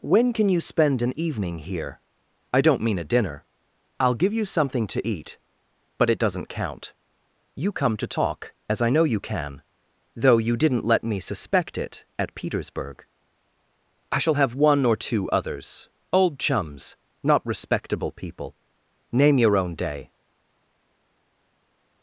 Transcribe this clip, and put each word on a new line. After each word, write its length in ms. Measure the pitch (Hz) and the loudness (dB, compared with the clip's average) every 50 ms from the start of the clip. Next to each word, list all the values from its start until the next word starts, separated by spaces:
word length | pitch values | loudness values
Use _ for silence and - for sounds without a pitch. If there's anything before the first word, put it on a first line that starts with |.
"When 320 | - 147 165 220 247 247 233 | 0 2 2 4 4 2 2
can 160 | - 214 196 | 2 2 4
you 120 | 185 170 | 2 2
spend 420 | - - - - 156 147 139 117 120 | 0 -2 0 2 2 4 2 2 0
an 100 | 123 - | -2 -2
evening 440 | 143 170 165 139 110 98 87 85 82 | -2 -4 -4 -2 -2 -2 -4 -4 -6
here? 420 | 73 90 95 82 76 71 69 _ _ _ _ _ _ _ _ _ _ _ | -6 -6 -4 -4 -4 -6 -10 _ _ _ _ _ _ _ _ _ _ _
I 100 | - 135 | 0 4
don't 200 | 135 165 139 - | 4 4 2 4
mean 160 | 110 113 104 | 0 0 0
a 60 | 90 82 | -2 -2
dinner. 420 | 76 120 123 110 82 71 71 _ _ _ _ _ _ _ _ _ _ _ _ | 0 2 2 2 0 -4 -10 _ _ _ _ _ _ _ _ _ _ _ _
I'll 160 | 131 127 123 | 0 0 2
give 180 | 110 175 202 214 | 2 0 0 0
you 120 | 226 214 | 0 -2
something 420 | - - 170 147 135 - 123 110 | 0 0 0 0 0 0 -2 -2
to 200 | 95 - 123 - | 0 -2 -4 -2
eat, 300 | 117 104 78 71 - - _ _ _ _ _ _ _ _ _ _ _ _ _ | -2 -4 -4 -6 -12 -16 _ _ _ _ _ _ _ _ _ _ _ _ _
but 100 | - 113 | 2 2
it 80 | 117 | 4
doesn't 320 | 92 117 104 87 92 - _ | 2 2 0 0 -2 -6 _
count; 460 | - 113 98 78 69 - - - _ _ _ _ _ _ _ _ _ _ _ _ _ | -6 -4 -4 -4 -6 -10 -14 -20 _ _ _ _ _ _ _ _ _ _ _ _ _
you 180 | - 151 202 | -4 -4 -4
come 260 | 190 - 143 123 110 | -2 0 0 0 0
to 180 | 104 123 - | 0 -4 -4
talk, 420 | - 165 131 80 78 _ - - _ _ _ - | -2 -2 0 -2 -2 _ -12 -18 _ _ _ -4
as 100 | - - | 0 0
I 100 | 120 117 | 2 2
know 120 | 131 156 | 4 2
you 160 | 170 151 117 98 | 2 2 0 -2
can, 420 | - - 110 87 73 71 69 67 _ _ _ _ _ _ _ _ _ _ _ | -2 -4 -4 -4 -4 -6 -10 -14 _ _ _ _ _ _ _ _ _ _ _
though 240 | 117 120 135 120 117 | 2 4 4 4 4
you 180 | 110 113 120 | 4 0 0
didn't 280 | 113 151 151 131 117 - | 2 2 2 2 0 2
let 180 | 110 117 - | 2 0 2
me 160 | - 113 107 95 | 2 -2 -2 -2
suspect 580 | - - 101 - - - - 185 170 - - | -2 -4 -4 -4 -4 0 0 0 0 -2 -6
it 280 | - 80 - - - - _ _ | -6 -6 -6 -10 -16 -18 _ _
at 200 | - 98 - _ | -6 -6 -6 _
Petersburg. 680 | - - - - 92 78 - _ 78 69 69 69 - - _ _ _ _ _ _ _ _ _ _ _ _ _ _ _ _ _ _ _ _ _ | -10 -8 -4 -4 -4 -6 -4 _ -8 -8 -8 -12 -16 -20 _ _ _ _ _ _ _ _ _ _ _ _ _ _ _ _ _ _ _ _ _
I 80 | - 143 | -4 -2
shall 140 | - 165 147 | 0 0 2
have 200 | 143 143 123 117 | 2 0 0 2
one 300 | 135 143 151 143 143 131 | 2 4 4 4 4 4
or 100 | 123 113 | 2 2
two 340 | - - - 120 104 95 - | 0 0 -2 0 -2 0 0
others, 600 | - 98 - 82 73 71 - - - - - _ _ _ _ _ | 0 0 0 -2 -8 -6 -8 -10 -12 -12 -14 _ _ _ _ _
old 260 | - 190 190 175 143 - | 2 4 4 2 0 -2
chums, 580 | - - 135 107 85 78 71 69 - - - _ _ _ _ _ - | -2 0 0 -2 -2 -4 -8 -6 -6 -8 -8 _ _ _ _ _ 0
not 200 | 143 151 120 _ | 2 2 2 _
respectable 680 | 117 107 - - _ 117 101 - - 107 87 87 78 | -2 -6 -6 -2 _ -2 -2 0 -4 -4 -4 -4 -6
people. 420 | - - - 85 - - 71 67 _ _ _ _ _ _ _ _ _ _ _ _ | -6 -8 -12 -10 -8 -10 -10 -10 _ _ _ _ _ _ _ _ _ _ _ _
Name 260 | - 123 143 151 143 | 0 2 4 4 4
your 200 | 131 117 107 101 | 4 4 4 4
own 180 | 98 92 87 85 | 2 0 -2 -4
day." 380 | 78 90 80 73 71 67 _ _ _ _ _ _ _ _ _ _ _ _ _ _ _ _ _ _ _ _ _ _ _ _ _ _ _ _ _ _ _ _ _ _ _ _ _ _ _ | -4 -4 -6 -6 -8 -12 _ _ _ _ _ _ _ _ _ _ _ _ _ _ _ _ _ _ _ _ _ _ _ _ _ _ _ _ _ _ _ _ _ _ _ _ _ _ _